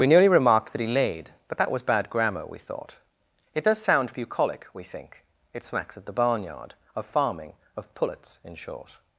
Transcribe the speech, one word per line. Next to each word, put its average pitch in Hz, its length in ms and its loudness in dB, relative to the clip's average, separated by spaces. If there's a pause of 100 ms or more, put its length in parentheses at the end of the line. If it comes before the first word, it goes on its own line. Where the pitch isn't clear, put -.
(We 131 60 2
nearly 180 220 8
remarked 127 420 4
that - 100 -6
he 113 60 -2
laid, 113 420 -2 (180)
But - 120 -10
that - 100 0
was 127 140 -4
bad 107 260 0
grammar 101 380 -2
we 82 100 -12
thought - 400 -12 (560)
It 156 120 -4
does 214 180 2
sound 139 320 2
bucolic, 120 580 -4
we 95 100 -14
think - 440 -16 (260)
It 120 140 -12
smacks - 320 -6
of 98 80 -18
the 98 80 -10
barnyard 98 600 -2 (220)
Of 110 100 -6
farming 92 500 -2 (200)
of - 180 -12
pullets - 480 -8
in 87 140 -16
short.) - 420 -14 (200)